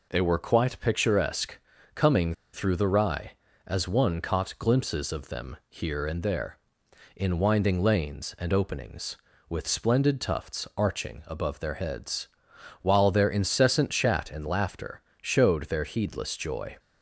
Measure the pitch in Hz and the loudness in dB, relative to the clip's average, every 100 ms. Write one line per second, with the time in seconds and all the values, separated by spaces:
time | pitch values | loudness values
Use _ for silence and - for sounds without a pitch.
0 | _ 87 90 85 - 117 127 - 120 107 | _ 0 2 0 4 4 4 0 -2 0
1 | 120 101 80 - - - _ _ _ - | 2 2 0 -4 -8 -10 _ _ _ 2
2 | 151 113 85 82 _ - 98 87 101 101 | 4 4 2 -2 _ -4 -2 2 4 4
3 | 104 71 104 - _ _ - 95 87 107 | 2 -2 -8 -18 _ _ -4 -4 0 2
4 | 117 82 - 92 95 - 113 131 - 78 | 2 0 -2 -2 -2 -2 2 2 0 -6
5 | 73 80 73 60 71 71 _ - 82 73 | -4 -8 -8 -10 -10 -14 _ -8 -6 -4
6 | 76 85 101 82 53 - _ _ _ - | -4 -2 -2 -2 -4 -10 _ _ _ -20
7 | - - 95 85 101 107 98 90 101 104 | -20 -4 -2 2 2 4 2 2 2 2
8 | 76 67 - - 87 98 95 71 57 - | -2 -8 -12 -6 0 0 0 -6 -10 -10
9 | - - _ _ _ 82 - - 113 127 | -10 -12 _ _ _ -6 -2 0 2 4
10 | 143 139 - 76 - - - - 104 - | 2 0 -2 -4 -4 -10 -8 0 0 0
11 | - 64 - 85 78 - 78 73 82 62 | -10 -12 -10 -4 -4 -4 -6 -4 -6 -6
12 | - - - _ _ - - - 92 101 | -6 -8 -8 _ _ -20 -20 -4 2 6
13 | 101 98 101 101 95 - 127 - 143 - | 6 4 2 2 0 4 4 4 0 2
14 | 123 90 - 76 76 92 98 - - - | 2 0 -2 -8 -2 0 0 -4 -12 -12
15 | _ _ - - 117 80 71 78 73 120 | _ _ -2 4 4 4 0 -2 -2 -2
16 | 95 - 52 - - 60 50 - _ _ | -2 -4 -6 -6 -6 -6 -8 -14 _ _